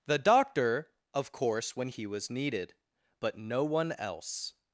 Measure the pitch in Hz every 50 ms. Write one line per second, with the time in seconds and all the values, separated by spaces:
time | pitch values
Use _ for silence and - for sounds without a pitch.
0 | _ - 147 143 127 196 233 262 269 277 - 147 123 117 117 139 160 _ _ _
1 | _ _ - 139 131 - - - 135 120 107 110 - - - 127 127 131 120 -
2 | 107 101 104 104 - - 120 127 139 143 120 95 87 - _ _ _ _ _ _
3 | _ _ _ _ - 110 - 107 110 110 117 127 147 151 151 160 165 165 - -
4 | 107 101 87 80 - - - - - - _ _ _ _